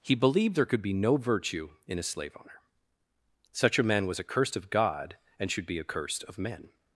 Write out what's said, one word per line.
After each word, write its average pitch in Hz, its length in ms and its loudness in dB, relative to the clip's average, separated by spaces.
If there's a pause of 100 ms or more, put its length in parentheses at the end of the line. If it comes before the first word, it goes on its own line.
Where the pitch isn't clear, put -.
He - 140 2
believed 165 400 4
there 147 100 4
could 113 160 0
be 101 120 -2
no 107 240 4
virtue 98 520 -2 (180)
in 90 120 -4
a 82 40 -4
slave 73 360 -6
owner; - 200 -20 (920)
such - 260 2
a 131 60 4
man 104 240 2
was 90 120 -4
accursed - 360 -2
of 95 140 -6
God, 85 480 0 (220)
and 95 120 -2
should 92 140 -4
be 85 140 -4
accursed - 440 -6
of - 140 -14
men. 101 320 -6 (260)